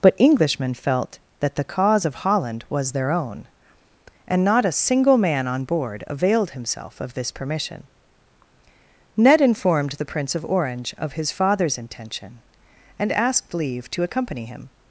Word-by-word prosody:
But 190 -2 +8
Englishmen 155 - +4
felt 130 +1 -3 0.2
that 145 -1 -1
the 145 - -1
cause 195 +5 +2
of 150 -6 -2
Holland 120 - -1
was 140 -2 -2
their 135 +1 -2
own, 165 -7 -4 0.8
and 185 0 +2
not 215 +5 +4
a 190 - +2
single 260 - +4
man 155 - +1
on 130 +1 -3
board 130 -9 -4
availed 190 +8 +1
himself 125 -4 -6
of 125 - -8
this 125 -2 -4
permission. 150 +3 -6 1.3
Ned 270 +8 +8
informed 180 - +3
the 145 +2 -5
Prince 140 -1 -4
of 170 -2 -4
Orange 135 -10 -2
of 155 -3 -6
his 155 -2 -2
father's 190 -6 +1
intention, 115 0 -11 0.6
and 205 - -1
asked 245 -1 +1
leave 130 -7 -5
to 175 - -3
accompany 175 - -3
him. 120 +2 -15
155 Hz, 155 wpm, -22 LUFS, 130-195 Hz, 1.3 s, But